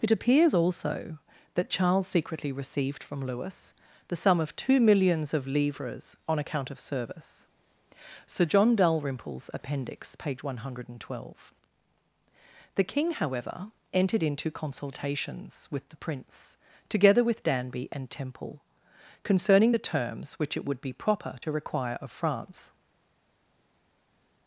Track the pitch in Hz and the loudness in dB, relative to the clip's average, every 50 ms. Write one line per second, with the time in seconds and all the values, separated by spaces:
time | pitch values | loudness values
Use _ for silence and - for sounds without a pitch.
0 | - 202 220 190 - 240 254 294 339 320 220 170 165 180 175 - - 151 - - | 4 4 2 4 6 4 6 8 6 6 6 4 4 4 0 0 -2 -4 -4 -4
1 | 98 - 156 151 _ _ - - _ _ _ - 175 - - - 185 180 185 196 | -6 -10 -12 -14 _ _ -20 -20 _ _ _ -4 -2 -2 0 2 2 4 4 2
2 | 185 - - 175 151 - 165 - - 143 131 135 135 - - 143 135 135 139 - | 0 2 0 0 0 0 -8 -6 -4 -6 -4 -4 -6 -4 -2 -2 -2 -2 -4 -6
3 | - - 151 139 135 127 123 120 143 190 - - - - - _ _ _ - _ | -10 -10 -8 -6 -4 -4 -4 -4 -6 -6 -8 -8 -10 -10 -12 _ _ _ -20 _
4 | _ - 175 - - 202 180 170 156 - - - - - 262 269 240 220 208 196 | _ -6 -6 2 4 4 4 4 2 -2 -4 -6 2 4 4 6 8 6 6 6
5 | 190 180 170 160 151 143 - 147 127 135 135 147 147 147 143 - 139 120 120 117 | 6 4 4 2 0 0 -2 -2 -2 0 2 2 2 2 0 -4 -8 -8 -8 -8
6 | - - - _ _ - 160 151 143 - - 147 127 - 135 - - - 143 127 | -12 -14 -16 _ _ -2 -2 -2 -2 -2 -4 -4 -4 -4 -8 -10 -6 -4 -4 -4
7 | 120 - - 156 - - - - - _ _ _ _ _ _ _ _ _ - - | -4 -4 -8 -14 -14 -14 -14 -14 -16 _ _ _ _ _ _ _ _ _ -20 -20
8 | - - - - - - - - 175 156 - 196 208 240 233 196 185 165 165 156 | -20 -20 -20 -20 -16 -12 0 0 0 4 6 4 6 6 4 4 4 4 4 2
9 | 143 139 135 123 - 147 135 127 - - - - - 135 147 139 131 - - _ | 0 -2 -4 -6 -8 -8 -8 -6 -6 -6 -8 -8 -6 -4 -4 -4 -4 -6 -8 _
10 | - - - - - 151 131 127 - 143 131 117 110 135 127 120 120 - 123 117 | -12 -14 -12 -6 -6 -6 -6 -4 -6 -8 -6 -6 -8 -8 -8 -10 -10 -12 -12 -14
11 | - - 131 117 - - - - - - _ _ _ _ _ _ _ _ _ _ | -10 -8 -8 -8 -8 -12 -16 -18 -20 -20 _ _ _ _ _ _ _ _ _ _
12 | _ _ _ _ _ _ _ _ _ - - - - _ _ - 185 - - 285 | _ _ _ _ _ _ _ _ _ -20 -20 -20 -20 _ _ 0 0 0 0 0
13 | 311 349 302 - 180 135 131 123 - - - - 190 220 _ _ _ _ - 185 | 0 0 0 0 -2 -2 -2 -4 -6 -6 -8 -8 -12 -12 _ _ _ _ 2 2
14 | 185 185 - 202 165 151 143 - - 160 - - - 143 139 - - 139 131 - | 2 4 2 2 0 0 -2 -2 -4 -6 -4 -4 -6 -6 -6 -6 -8 -8 -6 -6
15 | - 143 143 - - 151 135 - - - - - - - 147 135 _ _ - _ | -4 -4 -4 -4 -6 -6 -8 -10 -12 -14 -14 -14 -10 -6 -8 -8 _ _ -20 _
16 | - 170 147 131 - _ - - - - - _ _ _ - - _ _ - 196 | -6 -6 -6 -6 -10 _ -16 -14 -14 -14 -16 _ _ _ -20 -20 _ _ 2 8
17 | 196 196 202 233 240 233 220 - _ 160 135 127 127 127 123 127 123 - - 139 | 8 8 8 8 4 2 -2 0 _ -2 0 0 -2 -4 -6 -6 -6 -6 -8 -8
18 | 131 127 - - 139 131 123 - 143 - - - _ _ _ _ _ _ _ - | -8 -8 -6 -8 -8 -8 -8 -8 -10 -10 -10 -12 _ _ _ _ _ _ _ -20
19 | - - - _ _ - 196 185 - - 196 196 214 240 240 226 - - - 143 | -20 -20 -20 _ _ 2 2 2 6 6 8 8 8 6 4 2 0 0 0 0
20 | 123 117 117 117 135 - - - 156 - - 156 - 143 139 123 - 135 127 - | -2 -2 -4 -8 -10 -12 -4 -4 -2 -2 -2 -4 -2 -4 -4 -4 -6 -10 -8 -2
21 | - 214 214 202 - - - 127 - 160 147 151 - - - 143 127 120 120 - | 0 0 0 0 -2 -10 -10 -6 -6 -4 -4 -4 -4 -2 -2 -2 -2 -2 -4 -6
22 | - 120 - - - 156 135 113 107 - - - - - _ _ _ _ _ _ | -8 -12 -6 -2 -2 -2 -2 -2 -6 -10 -12 -12 -12 -14 _ _ _ _ _ _
23 | _ _ _ _ _ _ _ _ _ _ _ _ _ _ _ _ _ _ _ _ | _ _ _ _ _ _ _ _ _ _ _ _ _ _ _ _ _ _ _ _
24 | _ _ _ _ _ _ _ _ _ | _ _ _ _ _ _ _ _ _